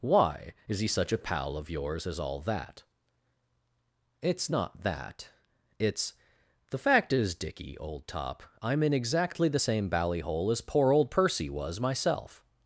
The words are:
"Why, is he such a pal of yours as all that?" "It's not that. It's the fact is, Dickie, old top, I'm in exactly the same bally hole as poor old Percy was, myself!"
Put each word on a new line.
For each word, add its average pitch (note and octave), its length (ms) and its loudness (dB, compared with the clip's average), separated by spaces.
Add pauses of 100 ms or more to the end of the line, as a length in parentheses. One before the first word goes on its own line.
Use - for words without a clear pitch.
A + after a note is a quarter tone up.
"Why, A#2+ 520 2 (140)
is G#2 120 -2
he G#2+ 80 0
such - 240 2
a A2 60 2
pal C#2+ 380 -4
of D2+ 140 -8
yours D#2 360 -4
as E2 140 -4
all C#2+ 220 -4
that?" F#2 420 -6 (1400)
"It's F3+ 300 -2
not G2 320 -2
that. C#2+ 480 -6 (480)
It's - 360 0 (580)
the C3+ 60 -4
fact C4 360 4
is, G#2 220 2
Dickie, - 420 -10
old D2+ 300 -10
top, C#2 360 -6 (180)
I'm C#3 220 0
in D3 100 2
exactly D#3+ 560 0
the C#3+ 100 2
same A2 320 2
bally E2+ 320 2
hole E2 300 0
as A#2 100 0
poor C3+ 320 4
old A#2 180 4
Percy F3+ 380 2
was, D2 320 -6
myself!" - 640 -2 (200)